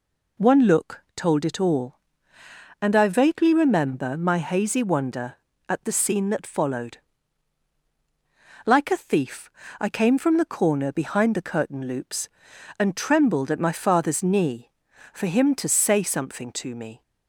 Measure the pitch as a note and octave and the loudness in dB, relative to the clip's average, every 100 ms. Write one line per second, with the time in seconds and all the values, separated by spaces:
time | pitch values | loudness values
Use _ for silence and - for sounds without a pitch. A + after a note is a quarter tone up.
0 | _ _ _ _ G#3+ C#4 A#3 D#3+ - - | _ _ _ _ 4 6 6 4 0 -20
1 | _ - F3+ D3+ D#3+ - F#3 C#3+ B2 _ | _ -4 0 0 -2 -2 0 0 -2 _
2 | _ _ _ _ - - - - G#3 G#3+ | _ _ _ _ -20 -20 -20 -4 2 4
3 | G#3 F#3 C#4+ - E4 D#4+ D4+ F#3 C#3 B2+ | 4 4 2 2 2 4 4 2 0 -4
4 | C3 D3 F3 F3 D3+ F3+ G#3 B3+ G#3+ D3+ | -6 -2 0 -2 -2 -2 0 -2 0 0
5 | C3+ B2 B2 - _ _ - F#3 A3 - | -2 -6 -10 -12 _ _ -8 -6 -4 -4
6 | - G3+ G3 G#3+ - - D3 B2+ A#2+ - | -2 -2 -2 -4 -6 -4 -4 -4 -10 -16
7 | _ _ _ _ _ _ _ _ _ _ | _ _ _ _ _ _ _ _ _ _
8 | _ _ _ _ _ - - C4+ - F#4 | _ _ _ _ _ -8 2 2 2 -4
9 | - E3 C3 - - _ - - G3+ - | 0 0 0 -10 -20 _ -20 -8 -6 0
10 | A3+ C4 E4 E4 D#4+ - E3+ C#3+ C#3 D3+ | 2 2 2 2 0 0 0 2 -2 -4
11 | - G3+ A3+ G#3 - E3+ C#3 C#3 C3 B2+ | -2 0 0 -2 -4 -4 -2 -6 -6 -8
12 | - - - _ _ - - - G3+ - | -8 -10 -10 _ _ -20 -20 -2 -2 -2
13 | - D#4 C#4 D#3 C3+ D#3 - - - F3+ | 0 2 4 2 -2 -2 -2 -2 0 2
14 | E3 D3 F#3 G3+ E3 A#2+ _ _ _ _ | 0 -2 0 0 0 -4 _ _ _ _
15 | - - F#3 G3 C#4 C4+ G#3 - - G#3 | -20 -8 -4 0 0 0 -2 -2 2 0
16 | F3+ D#3 C3+ - B2 - C3+ A#2+ A2 A2+ | 0 -4 -6 -10 -12 -10 -10 -12 -14 -16
17 | _ _ | _ _